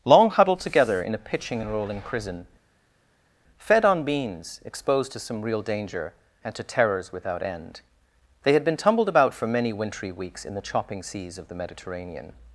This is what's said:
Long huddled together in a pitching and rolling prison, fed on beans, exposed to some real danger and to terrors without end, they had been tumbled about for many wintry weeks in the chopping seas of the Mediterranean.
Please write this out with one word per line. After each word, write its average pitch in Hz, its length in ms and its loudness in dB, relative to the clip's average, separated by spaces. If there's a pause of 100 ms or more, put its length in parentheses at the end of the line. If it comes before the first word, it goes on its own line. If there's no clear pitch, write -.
Long 196 280 8
huddled 185 280 4
together 113 440 2
in 107 100 -4
a 107 60 -4
pitching - 420 -6
and 110 100 -6
rolling 104 320 -4
prison, 95 440 -8 (1120)
fed 220 260 4
on 185 200 4
beans, 127 600 -4
exposed - 480 0
to 113 80 -10
some 110 220 -8
real 110 200 -2
danger 101 520 -6 (300)
and 113 100 -8
to - 80 -10
terrors 101 500 0
without 90 300 -6
end, 90 380 -8 (640)
they 139 100 4
had 147 100 4
been 160 120 2
tumbled 220 320 4
about 151 260 4
for 113 140 -4
many 120 240 0
wintry 104 400 -6
weeks 90 340 -10
in 101 80 -10
the 101 80 -6
chopping 104 400 -6
seas 92 380 -10
of 82 80 -16
the 87 80 -12
Mediterranean. 87 800 -10 (200)